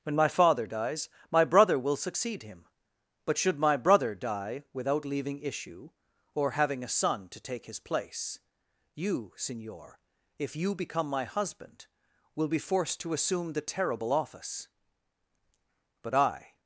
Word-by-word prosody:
When 150 -1 -3
my 155 0 +6
father 165 -6 +5
dies, 110 +8 -3 0.2
my 165 0 +6
brother 195 +3 +8
will 140 +2 0
succeed 195 - -2
him, 90 -6 -16 0.6
but 155 - 0
should 185 -6 +2
my 150 -1 +5
brother 180 - +5
die 100 +8 -5
without 140 +3 -1
leaving 140 0 -4
issue, 140 -5 -8 0.4
or 140 -2 0
having 140 -2 +1
a - - -8
son 95 -5 +1
to - - -13
take 125 -3 -8
his - - -7
place, - - -4 0.6
you, 150 - -3
signor, 115 -4 -8 0.4
if 145 0 -5
you 185 +6 -1
become 165 -4 -3
my 135 -2 -2
husband, 205 - -6 0.5
will 155 0 0
be 160 +1 +1
forced 185 +2 0
to 165 -2 -4
assume 170 +2 +2
the 150 - -2
terrible 150 -8 -2
office.' - - -2 1.3
"'But - - -5
I - - +2
150 Hz, 150 wpm, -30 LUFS, 130-165 Hz, 1.3 s, brother